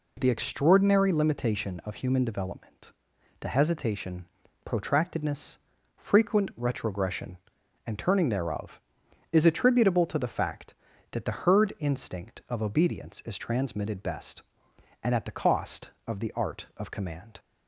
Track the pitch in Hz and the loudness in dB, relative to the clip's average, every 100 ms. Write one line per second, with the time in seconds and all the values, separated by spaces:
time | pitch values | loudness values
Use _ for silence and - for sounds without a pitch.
0 | _ - 131 117 - - 147 190 196 202 | _ 0 0 0 -4 0 6 6 6 4
1 | 196 156 156 147 117 107 101 90 - - | 4 2 2 2 0 0 -4 -6 -8 -4
2 | 127 131 117 98 92 - - _ - _ | 0 2 0 -2 -4 -6 -14 _ -20 _
3 | _ _ _ _ 98 117 156 165 117 101 | _ _ _ _ -2 2 2 0 -2 -4
4 | 92 90 87 _ _ _ - 107 - 143 | -6 -8 -12 _ _ _ -4 -4 2 2
5 | 170 160 151 143 - - _ _ _ _ | 2 -2 -2 -2 -6 -10 _ _ _ _
6 | - - 226 208 196 - 120 - 110 98 | 4 4 6 0 0 -2 -4 -2 -4 0
7 | 95 92 92 90 _ _ _ _ - 104 | -2 -2 -10 -12 _ _ _ _ -8 -2
8 | - 196 151 101 85 73 - - _ _ | 0 2 2 0 0 -4 -6 -18 _ _
9 | _ _ _ 165 165 - 254 247 196 175 | _ _ _ 4 4 4 2 6 4 4
10 | 170 147 127 - 87 - - _ _ _ | 0 -2 -4 -2 -4 -4 -18 _ _ _
11 | _ 117 - - - 196 208 - 147 135 | _ -4 -4 -2 2 4 2 0 -2 -2
12 | - 90 92 - _ 113 110 107 175 95 | -4 -8 -10 -18 _ -4 0 2 2 0
13 | - - - - - 120 135 104 104 95 | -10 -12 -10 -10 -4 -2 -2 -2 -4 -4
14 | 92 76 - - _ _ _ - _ _ | -6 -6 -8 -12 _ _ _ -20 _ _
15 | 120 120 - - 180 107 92 - - _ | 0 0 -2 0 2 2 0 -8 -10 _
16 | - 101 107 - 92 - - - 107 - | -8 -4 -4 -2 -4 -4 -16 -12 -8 -6
17 | 92 82 107 - _ _ | -6 -8 -14 -20 _ _